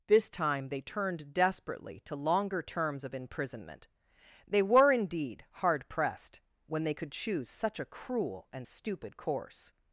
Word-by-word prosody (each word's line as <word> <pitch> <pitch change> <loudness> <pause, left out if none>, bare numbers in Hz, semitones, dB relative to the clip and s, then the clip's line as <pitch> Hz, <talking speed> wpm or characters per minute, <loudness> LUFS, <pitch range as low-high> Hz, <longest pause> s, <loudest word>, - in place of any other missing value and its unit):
This 215 +1 +8
time 145 -5 0
they 140 -1 -4
turned 175 -6 -4
desperately 185 +2 +1
to 150 - -7
longer 180 +6 +1
terms 155 -4 -3
of 135 - -8
imprisonment. 130 - -7 0.6
They 205 - +5
were 255 +8 +9
indeed 170 - -1
hard - - +1
pressed - - -2 0.2
when 155 +1 -2
they 155 -1 0
could 150 0 -8
choose 160 - -1
such 220 -1 -1
a - - -4
cruel 225 - -5
and 130 -3 -8
stupid 195 - -4
course. - - -3
160 Hz, 150 wpm, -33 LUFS, 140-200 Hz, 0.6 s, were